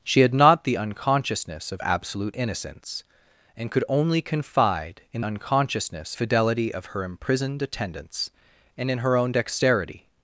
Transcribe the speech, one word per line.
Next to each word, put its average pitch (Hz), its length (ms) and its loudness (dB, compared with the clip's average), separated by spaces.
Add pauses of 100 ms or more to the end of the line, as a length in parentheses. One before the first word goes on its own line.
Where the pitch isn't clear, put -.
She - 180 4
had 127 120 6
not 147 300 6
the 123 140 -2
unconsciousness 107 920 -2
of 95 120 -8
absolute 98 560 -2
innocence; - 680 -6 (540)
and 113 120 -6
could 123 200 0
only 160 320 2
confide 101 800 0 (100)
in 117 120 -4
unconsciousness 107 920 -2
fidelity 113 580 2
of - 120 -8
her 98 180 -6
imprisoned 131 580 -2
attendants - 720 -8 (460)
and 127 120 -2
in 127 100 0
her 127 180 2
own 123 160 2
dexterity. 113 720 2 (180)